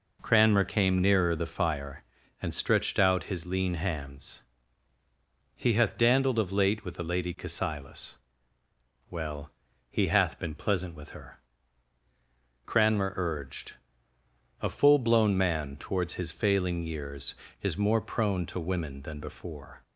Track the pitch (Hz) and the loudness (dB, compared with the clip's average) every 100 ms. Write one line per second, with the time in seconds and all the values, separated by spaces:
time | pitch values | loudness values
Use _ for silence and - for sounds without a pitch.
0 | _ _ - 110 110 101 92 - 95 92 | _ _ 2 6 6 4 2 2 4 4
1 | 95 98 87 82 82 - 85 73 71 69 | 4 4 2 0 -2 0 0 0 -6 -10
2 | _ _ _ _ 85 - - 107 - - | _ _ _ _ -6 -4 0 0 2 2
3 | 95 92 - 90 85 92 92 85 87 76 | 2 2 -2 -6 -2 -2 0 0 -2 -2
4 | 69 71 - - _ _ _ _ _ _ | -6 -12 -14 -16 _ _ _ _ _ _
5 | _ _ _ _ _ _ 123 107 113 - | _ _ _ _ _ _ 0 2 0 2
6 | 117 131 131 113 92 98 98 107 90 - | 2 4 2 0 0 2 2 2 -6 -6
7 | 82 90 87 87 107 - 87 76 65 - | -4 -2 -2 -6 -8 -4 -4 -4 -10 -12
8 | - - _ _ _ _ _ _ _ _ | -12 -14 _ _ _ _ _ _ _ _
9 | _ 87 78 73 73 _ _ _ _ - | _ -6 -4 -6 -10 _ _ _ _ -2
10 | 90 101 87 - 80 76 - 98 90 78 | 2 2 0 -2 -8 -4 -2 0 -2 -8
11 | 76 78 - - _ _ _ _ _ _ | -12 -12 -14 -20 _ _ _ _ _ _
12 | _ _ _ _ _ _ - 113 110 107 | _ _ _ _ _ _ 0 2 4 2
13 | 98 95 85 76 67 - - - _ _ | 0 -2 -2 -2 -6 -10 -12 -18 _ _
14 | _ _ _ _ _ _ 101 - 147 147 | _ _ _ _ _ _ -6 4 6 6
15 | 117 117 104 95 92 80 73 73 - 95 | 4 4 4 4 2 0 -4 -10 -4 -2
16 | 87 - 85 - 104 98 90 87 82 78 | 0 -2 -4 -2 2 2 2 -2 -2 -4
17 | 69 71 - - - _ 98 82 104 113 | -6 -6 -8 -10 -20 _ -4 0 2 2
18 | 107 - 107 92 85 92 82 92 78 67 | 0 0 0 0 -2 -4 -2 -2 -2 -6
19 | 71 76 73 - 90 76 69 - _ | -8 -8 -8 -10 -10 -10 -12 -18 _